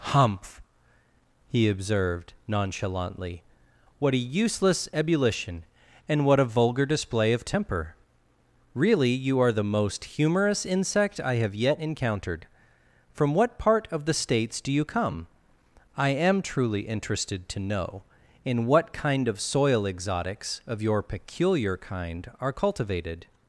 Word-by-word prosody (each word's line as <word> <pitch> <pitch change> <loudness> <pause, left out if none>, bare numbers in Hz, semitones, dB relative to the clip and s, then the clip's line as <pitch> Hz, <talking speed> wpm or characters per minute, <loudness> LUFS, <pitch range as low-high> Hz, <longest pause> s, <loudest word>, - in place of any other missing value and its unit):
"Humph!" 130 -9 +2 0.9
he 115 -3 +3
observed, 95 -3 -2
nonchalantly. 95 -3 -4 0.6
"What 140 -2 +3
a 125 -1 -1
useless 190 - +2
ebullition, 130 - 0 0.5
and 150 -2 +2
what 140 -1 +7
a 135 - +6
vulgar 120 +3 +2
display 115 -7 +1
of 120 -1 -2
temper! 90 - -3 0.8
Really 160 - +4
you 130 +1 0
are 125 -1 +5
the 110 -2 -1
most 105 -1 -1
humorous 195 +7 +2
insect 200 +2 +1
I 130 - -1
have 110 -4 0
yet 130 +9 +1
encountered. 110 - -4 0.6
From 145 -1 +1
what 240 +5 +2
part 220 0 +3
of 160 -2 -4
the 160 - +2
States 115 -5 0
do 135 - -4
you 150 +2 +2
come? 115 - -3 0.7
I 140 - +3
am 185 +8 +3
truly 110 - -2
interested 100 -3 -4
to - - -6
know 100 -1 -5 0.4
in 120 -3 0
what 155 +6 +4
kind 135 -5 0
of 105 -2 -2
soil 135 -7 +3
exotics 95 +1 -4
of 115 -3 -7
your 105 -2 +1
peculiar 110 - -1
kind 90 -2 -9
are 135 +2 -2
cultivated. 95 - -3
120 Hz, 135 wpm, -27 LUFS, 100-150 Hz, 0.9 s, what